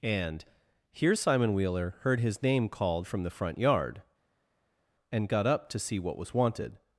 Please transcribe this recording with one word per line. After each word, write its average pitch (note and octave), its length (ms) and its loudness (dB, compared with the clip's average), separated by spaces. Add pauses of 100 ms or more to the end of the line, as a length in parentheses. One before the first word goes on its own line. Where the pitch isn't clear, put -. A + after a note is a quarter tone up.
And, F2+ 420 -2 (460)
(Here D3+ 260 2
Simon A#2+ 400 4
Wheeler F2+ 480 0
heard B2+ 200 2
his A2+ 200 0
name C3 280 2
called F2 360 0
from F#2+ 180 -4
the F2 60 -2
front F2 280 -4
yard, F#2 440 0 (1120)
and G#2+ 160 0
got G#2 180 2
up C#3+ 240 0
to A#2+ 80 -6
see G#2 200 -4
what F2 180 -4
was - 160 -10
wanted.) A#2 460 0 (200)